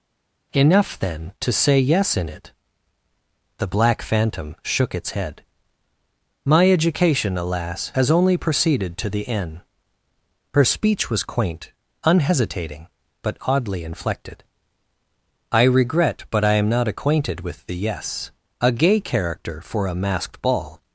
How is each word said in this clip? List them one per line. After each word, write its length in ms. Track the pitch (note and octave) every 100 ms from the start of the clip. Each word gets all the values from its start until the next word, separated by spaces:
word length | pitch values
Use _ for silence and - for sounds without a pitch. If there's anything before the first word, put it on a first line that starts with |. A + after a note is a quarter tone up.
| _ _ _ _ _
"Enough, 460 | C#3 C#3+ F#3+ - -
then, 340 | F#2+ D#2+ E2 -
to 140 | -
say 260 | - - C#3
yes 380 | C3 F3 G3 -
in 120 | E2
it?" 220 | D2+ - _ _ _ _ _ _ _ _ _ _ _
The 100 | G2
black 340 | G#2 A#2 A2+
phantom 540 | - A2 A2 - D#2 D2
shook 340 | - - B2+ F2+
its 140 | -
head. 320 | G#2 E2+ - _ _ _ _ _ _ _ _ _ _
"My 240 | C#3 D#3+ F#3
education, 680 | F#3 E3 - F3 C#3+ G2+ F2+
alas! 560 | F2 F2+ E2+ F2 -
has 160 | - B2+
only 260 | E3 F#3 F#3
proceeded 600 | - D3 E3+ D3 F#2 E2+
to 120 | G#2
the 200 | G#2 G#2
N". 320 | G#2+ E2+ D#2+ _ _ _ _ _ _ _ _ _
Her 120 | C#3+
speech 440 | C3 - G#3+ G#3+ -
was 140 | A2+
quaint, 480 | - - G2 D#2+ - _ _ _
unhesitating, 840 | D#3+ F3+ C#3+ D#3 A#2 F#2+ D#2+ D#2 E2 _ _ _
but 140 | A2+ -
oddly 420 | - C3+ A#2 F#2
inflected. 580 | E2 E2+ - G2+ - - _ _ _ _ _ _ _ _ _ _ _
"I 100 | A2+
regret 640 | B2+ B2+ B2 D#3+ C#3+ - -
but 120 | G#2+
I 120 | G#2
am 140 | G#2+ G#2
not 200 | A#2+ A#2
acquainted 520 | - C#3+ D#3 C3+ E2
with 240 | F2 - -
the 100 | F2+
yes." 560 | G#2+ F#2+ - - - _ _ _
A 120 | B2+
gay 260 | A#2 E3+ G#3+
character 640 | - A2 F2 D#2+ - D#2+
for 260 | - A2 F#2+
a 80 |
masked 460 | F2 G2 F#2 - -
ball! 400 | B2+ A#2 D#2+ - _